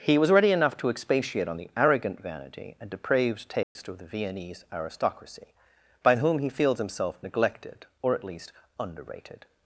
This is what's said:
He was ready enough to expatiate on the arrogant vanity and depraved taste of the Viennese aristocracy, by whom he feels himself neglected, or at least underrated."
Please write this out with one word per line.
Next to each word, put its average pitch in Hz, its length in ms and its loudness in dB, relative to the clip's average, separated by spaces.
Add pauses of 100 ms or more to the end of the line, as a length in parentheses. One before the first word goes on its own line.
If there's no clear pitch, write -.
He 147 140 4
was 156 140 6
ready 202 200 8
enough 160 260 2
to - 120 0
expatiate 120 580 -2
on 82 100 -6
the 87 200 -10
arrogant 127 420 2
vanity 78 640 -12
and 107 80 -14
depraved 117 580 0
taste - 400 -6
of 92 120 -12
the 92 60 -16
Viennese 92 680 -8
aristocracy, - 800 -6 (480)
by 127 140 8
whom 151 240 2
he 139 100 -2
feels 131 300 0
himself 95 420 -4
neglected, - 640 -2 (160)
or 127 140 2
at - 80 -8
least 87 280 -12 (280)
underrated." 76 680 -12 (200)